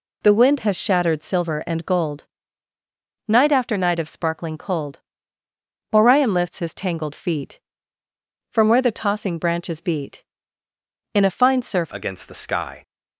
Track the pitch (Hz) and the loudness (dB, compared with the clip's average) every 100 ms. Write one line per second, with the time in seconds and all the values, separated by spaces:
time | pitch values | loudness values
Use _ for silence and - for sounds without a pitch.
0 | _ _ 208 208 262 285 214 185 - 185 | _ _ 2 4 4 4 0 -2 0 0
1 | 175 156 - 180 165 151 - 165 - 180 | 2 -2 -2 -2 -2 -4 -4 -6 0 0
2 | 156 147 _ _ _ _ _ _ _ _ | 0 -6 _ _ _ _ _ _ _ _
3 | _ _ - 226 294 277 240 202 180 165 | _ _ 0 2 4 2 0 -2 0 -2
4 | 151 - 165 160 165 156 - 175 147 - | -4 -4 -4 -4 -8 -8 -4 -4 -4 -10
5 | _ _ _ _ _ _ _ _ _ 214 | _ _ _ _ _ _ _ _ _ 4
6 | 226 277 262 180 175 - 165 - 196 165 | 6 4 4 0 -2 -4 -6 -4 -4 -2
7 | 151 - - 156 135 - _ _ _ _ | -6 -4 -4 -2 -4 -14 _ _ _ _
8 | _ _ _ _ _ - 214 240 247 - | _ _ _ _ _ 2 4 4 2 0
9 | 208 208 196 170 170 170 - 160 - 156 | -4 -2 -4 -2 -2 -2 -4 -4 -2 -2
10 | 135 - _ _ _ _ _ _ _ _ | -4 -14 _ _ _ _ _ _ _ _
11 | _ 208 196 - 254 262 - 185 165 101 | _ 0 0 4 2 2 -2 -2 -2 -6
12 | 98 95 - - - 87 76 69 _ _ | -8 -8 -12 -10 -4 -4 -4 -12 _ _
13 | _ | _